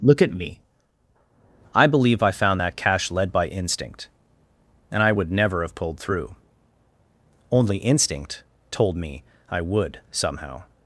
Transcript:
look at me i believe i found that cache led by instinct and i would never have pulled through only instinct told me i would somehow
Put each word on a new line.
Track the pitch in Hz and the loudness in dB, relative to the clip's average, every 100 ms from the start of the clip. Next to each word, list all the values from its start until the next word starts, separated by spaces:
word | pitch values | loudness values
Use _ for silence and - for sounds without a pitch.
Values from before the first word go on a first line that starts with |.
look | 113 143 | 6 4
at | 185 | 2
me | 92 87 - _ _ _ _ _ _ _ _ _ _ _ | 0 -10 -12 _ _ _ _ _ _ _ _ _ _ _
i | - 147 | 4 4
believe | 147 123 113 | 6 4 4
i | 101 | 2
found | - 101 92 | 2 0 2
that | 90 - | -2 -2
cache | 104 95 - | 0 0 0
led | 87 98 | -2 0
by | 90 87 | 0 -2
instinct | 95 90 - 65 - - _ _ _ _ _ _ _ _ | -4 -6 -6 -10 -14 -20 _ _ _ _ _ _ _ _
and | 104 | 0
i | 107 | 2
would | 101 85 | 2 0
never | 98 107 90 | 2 2 0
have | 82 | -4
pulled | - 85 80 | -6 -8 -8
through | - 92 67 - _ _ _ _ _ _ _ _ _ _ _ | -4 -4 -4 -16 _ _ _ _ _ _ _ _ _ _ _
only | 127 110 98 | 0 2 0
instinct | 113 147 - 71 - - _ _ _ | 0 0 0 -4 -10 -16 _ _ _
told | - 104 85 | 0 0 0
me | 80 67 _ _ _ | -8 -12 _ _ _
i | 90 | -6
would | 85 104 80 - _ | -2 -2 -2 -8 _
somehow | - 85 71 71 65 - _ | -6 -6 -6 -14 -16 -18 _